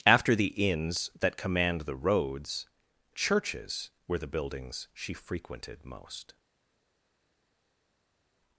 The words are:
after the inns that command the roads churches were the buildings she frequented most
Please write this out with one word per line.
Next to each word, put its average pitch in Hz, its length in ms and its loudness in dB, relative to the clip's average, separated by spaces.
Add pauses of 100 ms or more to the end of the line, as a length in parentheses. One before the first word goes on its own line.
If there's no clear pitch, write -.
after 117 280 8
the 104 140 4
inns 85 720 0
that - 180 0
command 87 440 0
the 71 140 -6
roads 71 720 0 (420)
churches - 800 -4 (180)
were 87 100 0
the 76 140 -6
buildings 69 640 -6
she - 180 -8
frequented - 720 -10
most 55 500 -14 (2250)